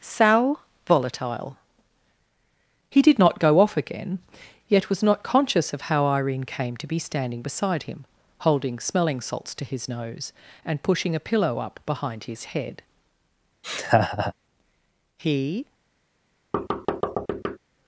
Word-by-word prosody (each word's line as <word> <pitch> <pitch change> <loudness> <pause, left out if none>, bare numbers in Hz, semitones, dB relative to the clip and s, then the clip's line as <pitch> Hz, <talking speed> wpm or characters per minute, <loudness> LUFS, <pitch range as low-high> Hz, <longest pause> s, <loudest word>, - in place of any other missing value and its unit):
Sal 230 +6 +5 0.3
volatile!" - - 0 1.3
He 275 - +6
did 300 -5 +7
not 175 -2 +7
go 155 +1 +6
off 210 +1 +5
again, 190 -1 -4 0.5
yet 200 -3 +4
was 195 +1 -1
not 210 -1 +4
conscious 255 - +3
of 145 - -7
how 145 -3 +2
Irene 135 -1 0
came 120 -2 -5
to - - -9
be 165 +1 -3
standing 125 -6 -4
beside 160 +2 -2
him, 135 - -12 0.3
holding 140 -6 +1
smelling 160 -4 0
salts - - -7
to 140 - -6
his 130 -1 -7
nose, 120 +2 -8 0.3
and 155 -3 -3
pushing 180 -3 +1
a - - -2
pillow 195 - 0
up - - -9
behind 135 -7 -5
his 115 -1 -10
head. - - -6 2.4
He 155 - -2
155 Hz, 120 wpm, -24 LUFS, 135-195 Hz, 2.4 s, did